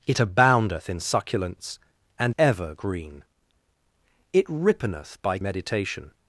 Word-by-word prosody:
It 135 -3 +1
aboundeth 115 -4 +4
in 90 -3 -5
succulence 90 +2 -3 0.4
and 120 -1 0
ever 95 - +3
green; 80 -6 -8 1.1
it 190 +1 +5
ripeneth 150 - -1
by 95 - -1
meditation. 95 0 -4
100 Hz, 105 wpm, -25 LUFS, 90-125 Hz, 1.1 s, it